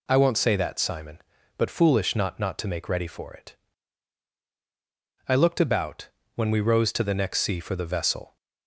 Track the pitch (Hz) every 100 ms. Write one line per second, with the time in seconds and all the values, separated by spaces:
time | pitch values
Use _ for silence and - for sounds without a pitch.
0 | - 135 139 110 120 98 85 - - 82
1 | 78 80 _ _ _ - 113 - 165 123
2 | - 107 95 - 101 - 104 85 - 90
3 | 85 - 73 - - _ _ _ _ _
4 | _ _ _ _ _ _ _ _ _ _
5 | _ _ - 131 170 - 147 107 78 -
6 | - _ _ - 110 110 104 113 110 -
7 | 101 98 95 - - 90 - 90 85 85
8 | - - - _ _ _